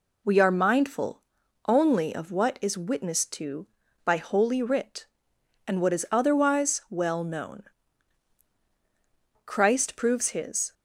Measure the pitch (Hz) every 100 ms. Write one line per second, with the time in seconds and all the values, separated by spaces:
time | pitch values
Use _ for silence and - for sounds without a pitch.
0 | _ _ 208 196 190 185 190 254 277 -
1 | 113 - _ _ _ _ - 247 320 214
2 | 160 - 160 180 240 - 202 196 175 277
3 | 185 165 - - 151 143 - _ _ _
4 | - 170 - 196 233 254 240 269 - -
5 | - _ _ _ _ _ - 185 180 175
6 | - 226 269 294 285 285 285 - _ 175
7 | 170 165 170 160 123 69 - _ _ _
8 | _ _ _ _ _ _ _ _ _ _
9 | _ _ _ _ - - 202 254 - -
10 | 233 247 - 165 - - - _